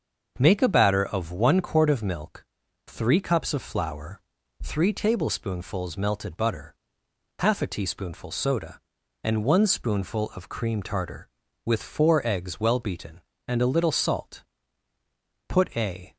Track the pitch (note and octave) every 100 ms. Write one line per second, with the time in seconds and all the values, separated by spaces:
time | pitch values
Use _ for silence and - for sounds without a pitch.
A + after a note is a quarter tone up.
0 | _ _ _ - C3+ G3+ B3 D3 G#2 G2
1 | G2 G2+ E2 F2+ A#2+ F3+ - D#3 D#3 C3
2 | G#2 E2 D#2 - _ _ _ _ - -
3 | A2+ E3+ - E3+ - C#3 - G2 E2 D2+
4 | D#2 G2 _ _ _ _ - D3 F#3 G3
5 | G#3+ A#3 C#3 - G#2 F2+ - F#2+ F2+ E2
6 | G2+ G#2 F#2+ E2 A2+ E2 C#2+ _ _ _
7 | _ _ _ - G3 G#3 - - F#2+ -
8 | F#2 E2+ E2 - C#3 B2 - - _ _
9 | _ _ - A2 G#2+ F3+ G#3+ - A#2 G2+
10 | F#2 G#2+ G#2+ - - - A2+ A2 - G2
11 | E2+ D2 - _ _ _ - A2+ - -
12 | D#3 D#3 A#2+ F#2+ F2+ - A2 B2 G#2+ F2
13 | E2 D#2+ _ _ - A#2+ B2 D3 E3 -
14 | - A#2+ - - _ _ _ _ _ _
15 | _ _ _ _ _ F#3 F3+ B2 G#2 F#2
16 | F2